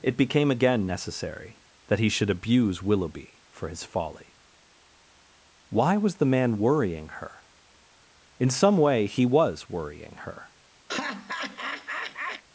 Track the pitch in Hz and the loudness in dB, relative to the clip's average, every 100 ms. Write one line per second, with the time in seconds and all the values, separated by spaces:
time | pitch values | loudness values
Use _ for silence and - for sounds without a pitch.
0 | - 127 131 147 147 123 127 123 95 87 | -2 0 2 2 2 2 2 2 -2 -4
1 | - - 82 78 - - _ _ - 101 | -6 -8 -10 -10 -16 -20 _ _ -2 2
2 | 110 - 101 90 107 123 110 90 95 104 | 2 2 0 0 2 4 4 0 0 0
3 | 82 76 - _ _ - 80 90 - 92 | 0 -8 -16 _ _ -10 -10 -10 -6 -4
4 | 80 78 - _ _ _ _ _ _ _ | -6 -10 -20 _ _ _ _ _ _ _
5 | _ _ _ _ _ _ _ 107 139 208 | _ _ _ _ _ _ _ 2 2 4
6 | 202 - 139 131 123 107 113 151 104 80 | 0 2 2 4 2 2 2 2 0 -4
7 | 76 - - - _ _ _ _ _ _ | -10 -14 -14 -16 _ _ _ _ _ _
8 | _ _ _ _ 127 127 202 196 147 123 | _ _ _ _ -2 4 4 6 4 4
9 | 104 - 123 143 147 78 - 87 76 78 | 0 2 4 4 2 -2 -8 -6 -6 -10
10 | 78 - - - - _ _ _ _ - | -18 -16 -14 -14 -18 _ _ _ _ -8
11 | 285 202 - - 277 - 262 320 - 302 | -6 -10 -12 -10 -10 -10 -12 -12 -10 -10
12 | - - 311 - _ | -10 -10 -12 -12 _